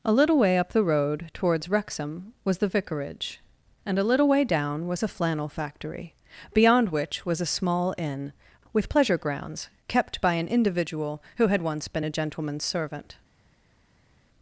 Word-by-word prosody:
A 220 -3 +3
little 295 +5 +6
way 185 -6 +5
up 180 0 -1
the 220 - +5
road, 150 -1 0
towards 170 -2 0
Wrexham, 185 -1 -3
was 190 -2 +1
the 205 - +1
vicarage, 165 -8 -4 0.5
and 195 -2 0
a - - +3
little 255 +7 +4
way 280 0 +5
down 155 - -1
was 175 +1 -3
a - - +2
flannel 165 -6 -2
factory, 155 +3 -9 0.4
beyond 230 +1 +7
which 150 -3 -3
was 170 -2 -1
a 175 - -1
small 180 +2 0
inn, 140 -3 -5 0.4
with 215 -2 0
pleasure 255 - +4
grounds, 150 +1 -6 0.2
kept 245 -1 0
by 180 -2 +3
an 165 0 -1
individual 170 -9 0 0.2
who 230 -2 +5
had 200 -3 +2
once 155 -2 -4
been 160 -1 -4
a 155 - -2
gentleman's 150 -1 -4
servant. 155 -4 -4
175 Hz, 165 wpm, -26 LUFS, 155-205 Hz, 0.5 s, beyond